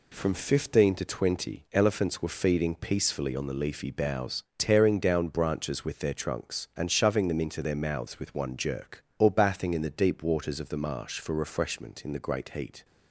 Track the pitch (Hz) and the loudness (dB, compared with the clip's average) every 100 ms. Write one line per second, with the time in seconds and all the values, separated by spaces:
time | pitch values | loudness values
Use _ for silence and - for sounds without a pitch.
0 | _ - 101 92 - 143 - 117 101 90 | _ -4 -2 -2 2 2 6 6 6 4
1 | 92 - 92 90 - - _ 98 104 - | -6 0 0 2 -4 -10 _ 4 4 2
2 | 95 - 87 - 95 87 82 82 - 101 | -2 -2 -6 0 2 4 2 -2 -2 0
3 | - - 69 65 69 67 73 71 71 64 | 0 -2 -4 -2 -4 -2 -4 -4 -8 -4
4 | 71 67 62 - _ - - 107 110 104 | -4 -4 -6 -8 _ -6 4 6 6 4
5 | 92 87 85 82 80 78 - 69 78 - | 2 2 0 0 0 0 -4 -6 -6 -4
6 | 76 69 - 60 - - - - 87 - | -6 -4 -6 -6 -8 -12 -12 -6 -2 2
7 | 110 107 92 80 80 - 78 73 76 71 | 2 2 0 0 -2 -4 -4 -2 -2 -4
8 | 60 - 69 73 67 64 76 60 - - | -6 -10 -8 -6 -6 -4 -4 -4 -10 -20
9 | _ _ 107 95 101 95 90 85 78 - | _ _ 4 6 2 2 -2 0 -2 2
10 | 95 - 80 80 - 73 76 78 73 62 | 0 2 0 0 -2 -8 -6 -4 -4 -6
11 | 53 - - 78 76 - 78 - 57 - | -8 -10 -4 -4 -2 -2 -4 -4 -12 -12
12 | 73 71 - 65 - 73 62 - _ _ | -8 -6 -4 -6 -6 -8 -8 -12 _ _
13 | _ | _